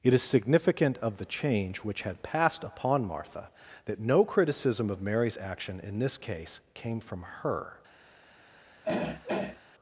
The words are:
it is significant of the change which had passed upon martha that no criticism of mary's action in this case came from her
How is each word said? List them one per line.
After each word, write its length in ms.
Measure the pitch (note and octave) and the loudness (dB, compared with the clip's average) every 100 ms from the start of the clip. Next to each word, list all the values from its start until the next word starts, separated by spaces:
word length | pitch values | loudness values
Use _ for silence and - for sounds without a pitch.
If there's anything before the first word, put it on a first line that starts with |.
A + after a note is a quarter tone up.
it 120 | B2+ | 6
is 80 | B2 | 6
significant 720 | - C3 G#2 E3 - - D3 B2+ | 6 2 6 4 4 4 2 2
of 200 | A2+ G2+ | -4 -4
the 80 | |
change 520 | G2 - D3 A2 F#2+ F#2 | -8 -4 0 2 0 -4
which 220 | G#2+ G2+ | -6 -4
had 220 | G#2 F2+ | -6 -8
passed 400 | - D#3 E3 - | -4 2 2 2
upon 420 | - - B2+ C#3 | -12 -4 0 2
martha 440 | G#2 D2+ - - - _ - - | 0 -6 -8 -12 -14 _ -20 -12
that 140 | - G2 | -8 -4
no 260 | A2 D3 | 4 4
criticism 640 | G#3 - D#3+ C#3 C3+ A2+ G#2+ | 6 4 2 2 0 0 -2
of 120 | F#2+ | -2
mary's 360 | G2 A2 A#2 - | 0 2 0 -2
action 420 | F#2+ F#2 - F#2 | -8 -8 -8 -8
in 200 | G2+ G2+ | -6 -2
this 180 | C3 - | -2 -2
case 420 | - E2+ E2+ - _ | -8 -8 -8 -12 _
came 260 | - A#2 A2 | -12 -6 -8
from 240 | - F#2 F2 - | -8 -12 -12 -6
her 340 | D3+ A2+ - - - - - - - - - - - - - - - - - G2 F#2+ - - _ | -4 -4 -6 -16 -20 -20 -20 -20 -20 -20 -20 -20 -20 -10 -4 -2 -4 -6 -6 -4 -4 -10 -20 _